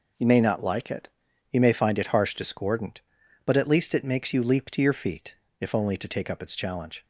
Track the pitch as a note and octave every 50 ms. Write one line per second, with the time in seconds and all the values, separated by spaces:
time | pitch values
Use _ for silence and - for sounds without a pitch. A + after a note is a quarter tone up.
0 | _ _ _ _ B2 A#2 B2 A#2+ A2+ A2 F#2+ - - F#2+ F2+ A#2 - - - -
1 | - - _ _ _ _ _ _ _ _ - B2+ B2+ A#2+ A#2 - A#2 G#2+ G#2+ G2+
2 | G2 - - A2 G2+ - - - G2+ - - - G2+ G2 A2 A2+ A2 F2+ - -
3 | _ _ _ _ _ _ _ _ _ - B2 C#3 C3+ D3 D3+ E3+ E3+ - - C#3
4 | - C3+ C3 C3 - - - C3 A#2 A#2+ C3 C3+ - - - - C#3 C#3+ C#3 -
5 | - G2+ D#2+ - _ - - _ _ _ _ _ - - - A2 G#2 G2+ F#2+ -
6 | - G2+ - A2+ F2+ - F#2 - F#2 - - - - F#2 F#2 F2 D#2+ D#2+ - -
7 | _